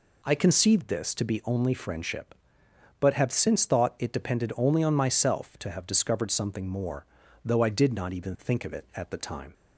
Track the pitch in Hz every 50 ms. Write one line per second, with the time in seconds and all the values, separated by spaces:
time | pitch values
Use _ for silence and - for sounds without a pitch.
0 | _ _ _ _ _ 139 147 147 - 202 - - - 214 220 - - - 98 82
1 | 80 - - - 120 110 113 110 _ - 123 120 123 127 127 - - 104 85 82
2 | 85 - - 73 - _ - _ _ _ _ _ _ _ _ _ - _ _ _
3 | - 139 135 131 139 127 - - - 220 226 - - - 143 120 120 123 - -
4 | 120 113 - - - - 127 120 120 110 - - 123 139 151 160 160 156 151 143
5 | 135 131 - - - 131 107 - - - - - - 101 - 95 90 - - -
6 | - - 117 104 113 101 - - 107 101 95 101 95 92 92 98 98 82 73 71
7 | - _ _ _ _ - - - _ 120 117 117 117 110 104 98 143 135 120 101
8 | 90 92 92 90 - 98 90 - - - 123 120 - - 76 76 - _ - -
9 | 87 _ - - - - 82 69 65 71 - _ _ _ _